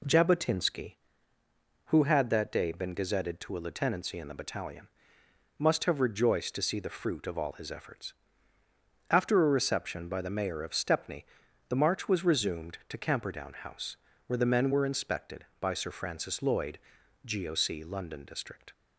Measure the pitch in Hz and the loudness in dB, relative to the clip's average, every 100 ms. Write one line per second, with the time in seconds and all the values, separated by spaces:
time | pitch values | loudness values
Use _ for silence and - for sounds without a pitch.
0 | - 160 170 175 - 95 - - 80 _ | 6 6 6 4 2 0 -2 -4 -12 _
1 | _ _ _ _ _ _ _ _ - 160 | _ _ _ _ _ _ _ _ 2 4
2 | 143 151 123 113 107 110 87 82 92 90 | 6 4 4 2 2 0 0 -2 -4 -2
3 | 92 98 85 82 - 92 82 - 135 92 | 0 0 -2 -6 -6 -6 -6 -2 -2 -2
4 | - 87 73 71 80 104 85 73 - _ | -6 -8 -8 -10 -8 -8 -8 -10 -18 _
5 | _ _ _ _ _ _ 151 160 - 147 | _ _ _ _ _ _ 2 4 0 2
6 | 127 101 117 92 - - - 107 92 - | 2 4 4 4 0 -4 -2 -2 -6 -4
7 | 113 82 92 85 76 69 76 73 - - | -4 -2 -4 -4 -4 -6 -10 -10 -12 -16
8 | - _ _ _ _ _ _ _ _ _ | -16 _ _ _ _ _ _ _ _ _
9 | _ 170 - 202 156 135 - 95 - 87 | _ 2 4 4 4 4 2 -2 -2 -8
10 | 85 92 90 104 98 80 80 - - 165 | -4 -4 -2 -2 -2 -2 -4 -4 0 0
11 | - 71 - - _ _ _ 127 151 185 | 0 -12 -14 -20 _ _ _ 2 4 2
12 | - 180 180 139 104 85 82 - _ 113 | 0 2 4 4 2 -2 -6 -12 _ -6
13 | - 131 98 90 69 - - - - - | -2 0 -2 -6 -10 -12 -12 -10 -12 -12
14 | _ _ - 123 120 123 135 139 139 139 | _ _ -4 2 4 4 4 4 2 -2
15 | - 80 - 78 - _ 92 90 87 - | -2 -4 -4 -14 -14 _ -2 -2 -6 -6
16 | 92 82 - - 139 107 73 76 _ - | -6 -6 -6 -2 2 2 0 -8 _ -20
17 | _ _ 117 107 82 82 - 78 80 95 | _ _ -6 -4 -2 -2 -2 -2 -4 -6
18 | 87 73 69 - - - - - _ | -4 -8 -10 -12 -12 -14 -18 -20 _